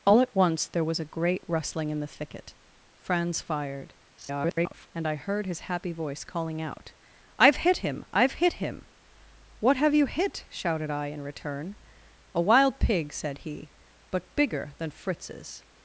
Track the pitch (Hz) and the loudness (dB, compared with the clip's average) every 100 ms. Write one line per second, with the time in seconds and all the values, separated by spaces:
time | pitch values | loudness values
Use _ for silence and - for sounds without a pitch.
0 | - 220 254 196 180 160 - 175 160 165 | 8 6 6 4 4 2 -2 -2 0 -2
1 | 151 170 170 180 - 165 - 160 151 151 | -4 -2 0 0 -2 -4 -2 -4 -2 -4
2 | 147 - 151 - - - _ _ _ _ | -6 -8 -10 -10 -16 -20 _ _ _ _
3 | - 175 170 165 - 151 143 139 - - | -2 0 0 -4 -4 -4 -2 -6 -10 -18
4 | _ _ - 143 156 165 175 - - 165 | _ _ -8 -2 -2 0 -4 -6 -12 -6
5 | 156 151 - 208 190 170 - 175 175 165 | -4 -4 -4 -4 -4 -8 -6 -6 -4 -6
6 | 156 143 - 175 165 160 156 - - - | -6 -6 -8 -6 -4 -4 -6 -8 -16 -20
7 | - - - - 247 269 359 359 151 131 | -20 -20 -20 6 6 6 2 2 -2 -6
8 | - - 254 - 349 - 151 92 - _ | -2 2 2 4 0 2 -6 -6 -14 _
9 | - - - - - - 220 269 302 302 | -20 -20 -20 -20 -20 0 2 4 4 4
10 | 285 - 370 - - - 175 160 156 147 | 2 0 -2 -4 -14 -6 -2 -2 -2 -4
11 | 147 151 143 - 151 143 170 202 - - | -4 -6 -8 -8 -8 -6 -8 -12 -20 -20
12 | - _ _ 170 170 247 277 - - 190 | -20 _ _ -2 4 6 6 4 2 2
13 | 147 - 147 139 160 151 151 _ - _ | -2 -6 -8 -6 -8 -10 -12 _ -20 _
14 | _ 185 - - 294 147 151 - 160 - | _ -6 -4 0 0 0 -6 -8 -8 -6
15 | - 175 - - 156 - - _ | -6 -6 -8 -14 -14 -18 -20 _